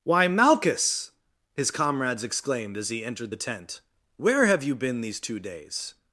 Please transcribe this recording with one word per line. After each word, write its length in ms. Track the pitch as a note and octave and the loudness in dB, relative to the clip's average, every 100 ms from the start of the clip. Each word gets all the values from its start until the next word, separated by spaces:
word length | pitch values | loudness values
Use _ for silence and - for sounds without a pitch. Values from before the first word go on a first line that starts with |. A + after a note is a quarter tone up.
"Why, 240 | - F3 F3+ | 2 4 4
Malchus!" 840 | F#3+ C4 D#4 E3+ - - - - _ _ _ _ | 6 6 6 4 2 -2 -2 -8 _ _ _ _
his 160 | - C3+ | -4 -4
comrades 540 | - D3 C#3 B2+ A#2 | 0 -2 0 -2 -4
exclaimed 520 | A2+ - C#3 B2 G#2+ G2+ | -4 -4 -2 -4 -4 -6
as 120 | G#2 | -6
he 160 | A2+ | -6
entered 260 | A2+ A2+ A2+ | -6 -8 -8
the 80 | G#2+ | -6
tent, 440 | - G#2+ F2 - _ _ _ - | -6 -8 -10 -16 _ _ _ -2
"where 300 | F3+ C#4 A3+ | 0 4 6
have 160 | F#3 | 4
you 120 | C#3 | 2
been 260 | B2+ C3 A#2+ | -2 -2 -2
these 180 | A2+ G2 | -4 -6
two 200 | - G#2+ | -6 -8
days? 560 | F#2+ E2+ D2 - - _ _ | -8 -12 -10 -10 -10 _ _